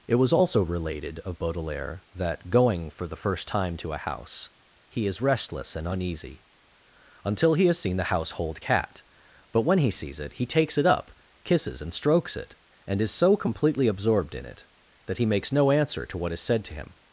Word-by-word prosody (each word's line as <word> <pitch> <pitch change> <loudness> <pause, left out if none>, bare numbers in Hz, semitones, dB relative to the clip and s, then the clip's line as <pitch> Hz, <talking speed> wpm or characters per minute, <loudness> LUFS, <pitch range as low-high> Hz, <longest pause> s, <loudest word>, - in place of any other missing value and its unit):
It 115 - +3
was 130 +4 +4
also 165 - +4
related 80 -2 -5
of 90 0 -9
Baudelaire 80 -2 -6
that, 90 - -5
"going 110 -9 +3
for 75 - -8
the - - -10
first - - -3
time 90 -5 -2
to - - -7
a - - -4
house, - - -5 0.4
he 115 - -3
is 100 +2 -3
restless 135 -3 -1
and 80 +1 -6
uneasy 90 -3 -6 0.8
until 135 +11 +3
he 180 +4 +5
has 170 -1 +3
seen 95 - 0
the 90 - -1
household 80 -2 -3
cat. - - -1 0.5
But 115 - +3
when 185 +3 +4
he 130 -9 +3
sees 75 -5 -3
it, 75 - -9
he 125 - -3
takes 155 +2 +3
it - - +4
up, - - +3 0.3
kisses 65 - 0
and 85 - -8
strokes 155 - +2
it, - - -10 0.3
and 100 +1 -2
is 110 - +2
so 190 +4 +6
completely 140 - +1
absorbed 105 -3 +1
in - - -9
it, - - -16 0.4
that - - -5
he 120 - +2
makes 100 +3 +1
no 140 0 +5
answer 150 0 +1
to 90 - -8
what 85 -1 -3
is 85 - -2
said 115 -4 +1
to - - -9
him." - - -13
105 Hz, 205 wpm, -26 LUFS, 85-140 Hz, 0.8 s, so